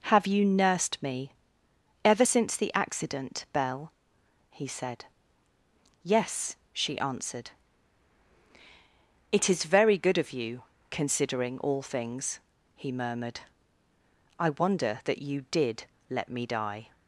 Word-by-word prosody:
"Have 210 -2 +5
you 200 +1 +4
nursed 190 -3 +3
me 135 -1 -6 0.7
ever 215 +4 +8
since 240 -3 +4
the 210 - -2
accident, 135 -2 -3
Belle?" 135 +2 -2 0.6
he 140 - -9
said. 125 -2 -8 1.0
"Yes," 215 +5 +1 0.2
she - - -1
answered. - - -5 1.8
"It 205 -1 +4
is 180 -3 +3
very 200 +4 +7
good 185 +1 +3
of 165 - -1
you, 120 0 -6 0.3
considering 130 -4 0
all 140 -1 -1
things," 125 0 -4 0.4
he 140 - -7
murmured. 120 -1 -5 1.0
"I 170 -1 +3
wonder 170 - 0
that - - -2
you 140 0 -5
did 135 -9 0 0.2
let - - -4
me 120 -1 -5
die." 110 -2 -5
140 Hz, 115 wpm, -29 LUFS, 125-190 Hz, 1.8 s, ever